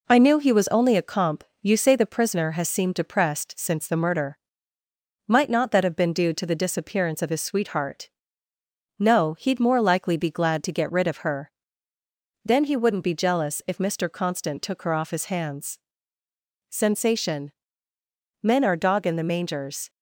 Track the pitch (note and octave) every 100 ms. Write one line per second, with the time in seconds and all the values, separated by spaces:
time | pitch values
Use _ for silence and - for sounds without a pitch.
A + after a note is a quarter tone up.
0 | - B3 C4 D4+ C#4+ G#3 F#3+ A3 B3+ G3+
1 | - G#3 E3+ D3+ - _ G3+ G#3+ - C4
2 | G#3 - A#3 F3 D#3+ D#3+ E3 - F#3 F3+
3 | D#3+ - E3 D3 - - - D#3+ - E3
4 | E3+ E3+ C#3 C#3+ _ _ _ _ _ _
5 | _ _ - A#3+ C#4+ A#3 B3 G3 F#3 E3
6 | F3 E3+ E3+ D#3+ E3+ D#3+ F#3 - D#3 G3+
7 | E3+ D#3 D#3 D#3 - G3+ G#3 D#3 C#3 -
8 | - _ _ _ _ _ _ _ _ _
9 | G#3 A#3 D#3 E3 C4 B3+ A#3+ B3+ G3+ F#3
10 | - E3 E3 E3 E3+ D#3+ - E3 D3+ F3+
11 | F3+ D3 E3 C#3 C#3+ _ _ _ _ _
12 | _ _ _ _ G3+ B3+ D4 C#4 A#3 G3+
13 | F3 D#3+ F3+ F3 D3 - - F3 F#3+ -
14 | F3 - F3+ F3+ E3+ C#3+ - F#3 F3 D#3+
15 | D#3+ D#3+ - F3+ D#3 C#3+ - - _ _
16 | _ _ _ _ _ _ _ - G#3+ G#3
17 | A3+ A3+ - D3+ C#3+ _ _ _ _ _
18 | _ _ _ _ G#3 C4 A#3+ E3+ F#3+ G3+
19 | F3+ E3 E3 F3 F3 D3 C#3 - - _